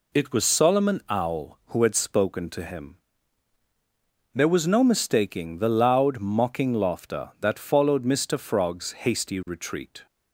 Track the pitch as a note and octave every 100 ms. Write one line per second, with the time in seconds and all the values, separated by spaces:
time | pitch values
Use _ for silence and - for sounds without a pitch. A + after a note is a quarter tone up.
0 | _ C#3+ C3+ A2+ - - D#3 G3+ G2+ G2
1 | - G#2 E2+ E2 D2 - _ A#2 A2+ -
2 | - G#2+ F#2+ F#2 F2 - E2+ F2 C#2+ E2
3 | _ _ _ _ _ _ _ _ _ _
4 | _ _ _ A#2 D3+ F3+ D#3+ G#3+ C4 A3
5 | - A#2+ G2+ F#2+ E2 E2 A2+ A2+ B2 B2+
6 | C#3 B2+ G2+ G#2+ B2 - C3 A#2 F#2+ E2+
7 | - D2+ B1 _ G#2 - - D3 C#3+ C#3+
8 | A#2+ C3+ - D3 - A2 F2 F2+ - -
9 | B2 G#2+ - F#2+ F2+ F2 - D2+ C2 -
10 | - _ _